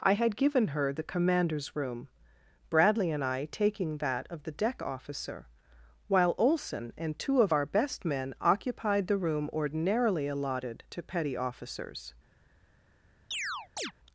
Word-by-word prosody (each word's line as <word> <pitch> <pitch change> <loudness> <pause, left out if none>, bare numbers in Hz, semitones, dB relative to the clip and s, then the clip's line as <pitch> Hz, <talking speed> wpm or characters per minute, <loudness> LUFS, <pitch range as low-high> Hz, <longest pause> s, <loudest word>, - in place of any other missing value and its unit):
I 195 - +7
had 220 +1 +2
given 270 -6 +4
her 140 -1 0
the 160 - -4
commander's 175 -4 +1
room, 125 -5 -4 0.6
Bradley 185 +3 +5
and 145 -3 -1
I 130 +2 -1
taking 190 -2 0
that 145 -1 -2
of 165 -4 -9
the 160 - -6
deck 220 - -2
officer, 135 - -7 0.6
while 180 -2 +5
Olson 235 - +1
and 155 -1 -4
two 275 -2 +4
of 200 -8 +4
our 145 -2 +4
best 220 - 0
men 135 -5 -2
occupied 205 -2 +2
the 205 - +3
room 155 -5 -1
ordinarily 160 - +1
allotted 130 -4 -3
to 175 - -7
petty 155 -8 -2
officers. 125 -1 -6
160 Hz, 135 wpm, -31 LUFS, 140-205 Hz, 0.6 s, I